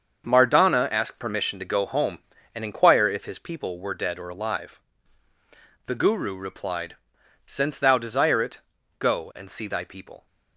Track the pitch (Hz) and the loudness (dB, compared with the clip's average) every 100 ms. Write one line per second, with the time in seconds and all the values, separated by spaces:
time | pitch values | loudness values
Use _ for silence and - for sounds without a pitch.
0 | _ _ 123 127 123 147 185 131 131 110 | _ _ 4 4 6 6 6 4 0 -2
1 | 113 - 113 104 - 95 92 101 98 139 | -4 -6 -6 -4 -4 -6 -2 0 0 0
2 | 123 87 _ _ _ 113 110 - 175 131 | -2 -4 _ _ _ -8 -8 4 6 6
3 | 107 101 - 95 - 165 98 87 98 87 | 2 0 -8 -12 -10 -8 -6 -6 -6 -4
4 | 92 87 87 90 110 90 85 - _ _ | -4 -4 -10 -6 -4 -4 -8 -20 _ _
5 | _ _ _ _ _ - - _ - 120 | _ _ _ _ _ -20 -20 _ -8 0
6 | 185 220 113 95 95 - 98 87 85 - | 2 2 -4 -4 -8 -6 -4 -4 -6 -12
7 | _ _ _ _ - - 143 - 139 131 | _ _ _ _ -14 -4 -4 2 4 4
8 | 117 117 156 120 123 - _ _ _ _ | 2 0 2 2 -2 -6 _ _ _ _
9 | 131 95 85 - 95 - 107 92 90 98 | 0 0 -6 -14 -14 -10 -6 -6 -8 -14
10 | - - _ _ _ | -16 -20 _ _ _